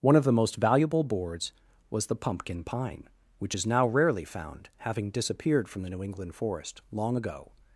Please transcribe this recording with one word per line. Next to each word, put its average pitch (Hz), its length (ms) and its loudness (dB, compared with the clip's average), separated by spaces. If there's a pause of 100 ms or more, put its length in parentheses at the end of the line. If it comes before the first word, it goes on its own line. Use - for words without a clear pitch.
One 139 140 8
of 151 80 8
the 131 80 4
most 113 260 4
valuable 147 460 4
boards 90 500 -4 (360)
was 107 180 -2
the 110 80 0
pumpkin 87 480 -4
pine 120 440 -6 (340)
which 101 140 -4
is 101 120 -4
now 120 220 4
rarely 120 380 2
found, 73 420 -12 (120)
having 107 300 -4
disappeared 123 600 0
from 98 120 -8
the 92 80 -8
New 92 140 -8
England 92 320 -10
forest 95 460 -6 (100)
long 110 240 -2
ago. 104 380 -6 (240)